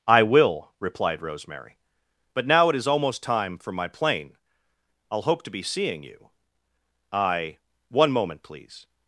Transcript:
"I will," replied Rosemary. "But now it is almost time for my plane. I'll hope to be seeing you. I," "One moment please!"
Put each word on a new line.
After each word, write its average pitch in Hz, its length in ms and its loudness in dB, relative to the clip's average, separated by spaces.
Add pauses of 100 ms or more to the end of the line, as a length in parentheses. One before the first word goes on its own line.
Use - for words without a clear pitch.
"I 113 160 8
will," 107 560 2
replied 87 420 -4
Rosemary. 73 560 -12 (560)
"But 127 140 -4
now 170 220 6
it 143 80 0
is 120 100 -4
almost 143 340 0
time 101 380 -2
for 101 140 -10
my 87 160 -6
plane. 87 480 -4 (720)
I'll 107 120 -4
hope 165 200 -2
to - 80 -12
be - 100 -10
seeing 107 440 -6
you. - 260 -20 (800)
I," 87 480 -2 (300)
"One 139 240 4
moment 92 300 -4
please!" - 440 -20 (220)